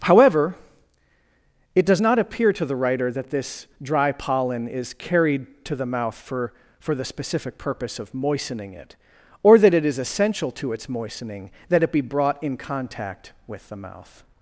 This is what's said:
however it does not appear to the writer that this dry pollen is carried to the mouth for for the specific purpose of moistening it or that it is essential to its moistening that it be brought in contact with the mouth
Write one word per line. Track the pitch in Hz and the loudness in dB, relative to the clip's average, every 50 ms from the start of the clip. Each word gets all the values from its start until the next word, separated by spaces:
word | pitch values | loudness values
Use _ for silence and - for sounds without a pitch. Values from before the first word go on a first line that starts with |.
however | - - 175 214 269 269 165 151 147 185 180 - - - _ _ _ _ _ _ _ _ _ _ _ _ _ _ _ _ _ _ _ _ _ | 4 6 8 8 8 8 6 2 0 0 -4 -12 -20 -20 _ _ _ _ _ _ _ _ _ _ _ _ _ _ _ _ _ _ _ _ _
it | 185 170 | 0 4
does | 185 196 160 | 4 2 4
not | 220 220 247 233 | 4 2 2 2
appear | 202 - - - 233 208 190 | 0 -2 -2 2 2 2 2
to | - 170 | 2 -2
the | 131 139 | -2 -2
writer | 127 127 127 131 123 127 123 | 0 0 0 0 0 -2 -2
that | 117 135 127 - | -2 -6 -8 -4
this | 147 139 127 - - - - _ _ _ 123 | -4 -4 -4 -6 -12 -16 -18 _ _ _ -6
dry | 127 156 147 139 147 | -2 0 2 2 0
pollen | 139 - - - 131 131 127 127 123 117 117 | -2 -4 -4 -2 0 0 0 -2 -2 -4 -6
is | 117 - 131 123 - - | -6 -6 -8 -8 -8 -12
carried | _ - - 175 170 165 156 143 135 127 - _ _ _ | _ -6 0 2 4 4 4 2 -2 -4 -10 _ _ _
to | - 156 | -8 -6
the | 127 131 | -6 -4
mouth | 123 123 120 120 113 - | -4 -2 -2 -2 -4 -6
for | - - - 135 127 123 117 _ _ _ _ _ _ | -8 -12 -8 -4 -4 -4 -6 _ _ _ _ _ _
for | - - 151 | -6 -4 -4
the | 127 131 | -4 -4
specific | - - - 135 - - 160 - 131 - | -8 -8 -10 -8 -4 -4 -4 -6 -6 -12
purpose | - - 147 131 - 127 113 - | -8 -6 -6 -4 -4 -6 -8 -8
of | - 107 - - | -10 -12 -10 -8
moistening | 131 131 147 147 135 - - 131 110 101 98 | -4 -2 -2 -2 -2 -4 -8 -8 -10 -10 -12
it | 92 85 - _ - _ _ _ _ _ _ _ - _ | -14 -16 -18 _ -20 _ _ _ _ _ _ _ -18 _
or | - 202 226 | 8 8 8
that | 226 202 196 175 | 10 8 6 6
it | 165 151 | 6 2
is | 151 131 | 2 -2
essential | 135 127 - - - 202 214 208 - 170 131 | -2 -6 -6 0 0 0 0 0 -4 -6 -6
to | - - - 131 | -6 -6 -6 -6
its | 113 113 - | -6 -6 -6
moistening | - 127 117 113 107 - - 120 110 101 101 95 98 - - - _ | -8 -8 -8 -8 -8 -10 -12 -12 -10 -10 -12 -12 -16 -18 -20 -2 _
that | 175 170 | 2 2
it | 160 156 | 2 2
be | - 151 | 0 -2
brought | 135 117 139 143 143 143 143 - | -2 0 -2 0 0 0 -2 -2
in | 160 143 131 | -4 -6 -6
contact | 123 - - 139 135 127 120 - - 110 98 90 _ - - - _ _ | -6 -8 -8 -6 -6 -6 -8 -8 -8 -8 -8 -10 _ -18 -20 -20 _ _
with | - 107 92 - - | -14 -14 -14 -12 -14
the | 107 | -14
mouth | 101 98 92 92 90 87 - - - - _ _ _ | -14 -12 -14 -16 -18 -20 -20 -20 -20 -20 _ _ _